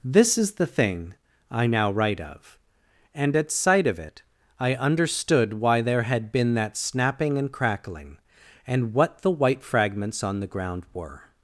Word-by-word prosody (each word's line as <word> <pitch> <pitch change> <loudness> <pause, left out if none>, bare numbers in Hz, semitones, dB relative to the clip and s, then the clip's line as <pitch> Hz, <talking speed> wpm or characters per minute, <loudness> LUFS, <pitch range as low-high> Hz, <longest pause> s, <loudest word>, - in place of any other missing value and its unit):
This 220 - +6
is 210 -3 +1
the 180 - 0
thing 90 - -2 0.4
I 115 +1 0
now 110 -3 +2
write 105 0 0
of, - - -16 0.6
and 145 +1 0
at 155 0 +1
sight 185 +5 +4
of 90 - 0
it 75 -1 -16 0.4
I 130 0 0
understood 145 -4 +1
why 115 +1 +2
there 120 0 +1
had 115 -3 -3
been 120 -2 +1
that 110 -1 -2
snapping 135 +5 -1
and 140 0 -3
crackling, 85 -9 -5 0.5
and 125 -3 -2
what 150 +5 +2
the 190 - +2
white 135 -6 +1
fragments 105 -3 -1
on 100 0 -3
the 100 - -6
ground 90 -2 -7
were. 75 -5 -12
120 Hz, 170 wpm, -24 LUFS, 100-140 Hz, 0.6 s, This